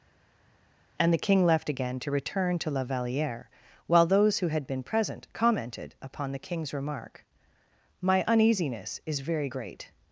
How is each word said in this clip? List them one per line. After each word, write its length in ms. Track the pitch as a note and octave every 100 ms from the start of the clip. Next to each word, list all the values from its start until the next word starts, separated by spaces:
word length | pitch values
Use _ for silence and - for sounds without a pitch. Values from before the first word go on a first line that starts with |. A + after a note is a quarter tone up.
| _ _ _ _ _ _ _ _ _ -
And 140 | E3+
the 100 | E3+
king 220 | - G3
left 240 | F3 D#3+ -
again 300 | C3 B2+ B2+
to 100 | -
return 480 | C#3 - G3 F3+ F3
to 120 | D#3+
La 120 | C#3
Valliere, 680 | B2+ B2+ B2 C3 D3+ A#2 B2+ _ - - -
while 200 | E3+ E3
those 320 | G3 G#3+ -
who 80 | E3+
had 180 | D3+
been 180 | C3+ C3
present 440 | - A3 F#3+ F#2+ -
commented 640 | - A#3 G3 A#2 G#2+ D2+ _
upon 300 | C3+ - C#3
the 80 | C#3
king's 340 | - E3+ D3+
remark: 520 | C#3+ C#3 C3+ - - _ _ _ _ _ _ _ _
"My 220 | F#3 F#3+ -
uneasiness 720 | A3+ A3 G#3 D3+ A2+ F#2+ -
is 140 | - C#3+
very 300 | C3+ D#3+ C#3+
great." 440 | C3 G#2+ - - _ _